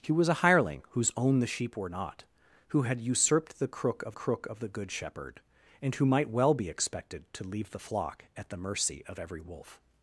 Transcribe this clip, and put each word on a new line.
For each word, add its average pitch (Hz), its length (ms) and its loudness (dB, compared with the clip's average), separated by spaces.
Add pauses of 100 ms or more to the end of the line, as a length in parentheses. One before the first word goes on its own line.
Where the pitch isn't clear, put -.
He - 100 -2
was 160 180 4
a 165 60 4
hireling 139 540 4
whose 120 260 2
own 131 240 4
the 120 80 4
sheep - 300 -6
were 95 120 -4
not, 90 360 -8 (440)
who 147 140 4
had 123 160 0
usurped 127 600 2
the 135 80 0
crook - 360 -2
of 113 140 -10
crook - 360 -4
of 110 140 -10
the 113 80 -6
good 101 240 -8
shepherd, 71 480 -10 (400)
and 135 140 -2
who 143 120 2
might 135 240 4
well 127 240 4
be 107 140 -2
expected - 680 -8
to - 100 -10
leave 104 260 -6
the - 80 -10
flock 95 480 -6 (100)
at - 140 -14
the 98 60 -8
mercy 90 500 -4
of - 120 -12
every 85 220 -10
wolf. 80 400 -16 (220)